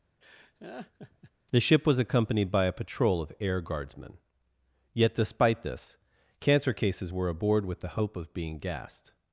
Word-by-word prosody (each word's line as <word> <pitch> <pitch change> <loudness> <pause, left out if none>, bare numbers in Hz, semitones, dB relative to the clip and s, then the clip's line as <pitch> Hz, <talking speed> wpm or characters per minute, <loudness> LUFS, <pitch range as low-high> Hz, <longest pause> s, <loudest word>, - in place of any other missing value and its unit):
The 120 - +6
ship 155 +7 +5
was 145 -5 +4
accompanied 110 -5 +1
by 95 -2 +3
a 90 - +1
patrol 95 -2 0
of 80 - -9
Air 95 -3 -1
Guardsmen. 80 -4 -9 0.8
Yet, 115 -1 +3
despite, 115 0 +2
this, - - -9 0.4
cancer 145 -3 +4
cases 95 -3 -3
were 90 0 -2
aboard 105 +5 +1
with 90 -1 -7
the 90 - -7
hope 105 -2 -3
of 85 -2 -9
being 80 -3 -7
gassed. - - -9
100 Hz, 150 wpm, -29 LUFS, 90-115 Hz, 0.8 s, The